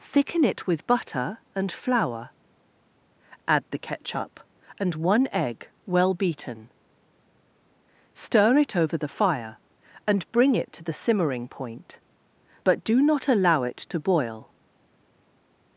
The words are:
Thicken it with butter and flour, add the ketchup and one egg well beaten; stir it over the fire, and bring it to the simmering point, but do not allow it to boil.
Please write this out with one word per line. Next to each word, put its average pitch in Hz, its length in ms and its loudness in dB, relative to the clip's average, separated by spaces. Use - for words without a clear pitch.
Thicken - 420 0
it - 220 0
with 165 220 -2
butter 180 520 -2
and 196 180 -4
flour, 139 600 -2
add 151 220 2
the 143 80 -6
ketchup - 600 -8
and 180 160 -2
one 190 360 2
egg 131 380 -4
well 180 300 2
beaten; 131 560 -4
stir 233 460 2
it 294 180 0
over 165 220 0
the 175 340 0
fire, 113 280 -6
and 202 240 0
bring 254 240 4
it 156 160 -2
to - 120 -18
the 165 300 -2
simmering 135 340 0
point, - 520 -12
but 175 220 2
do 247 180 4
not 294 240 2
allow 180 380 4
it 123 120 -6
to 170 100 -4
boil. 131 560 -2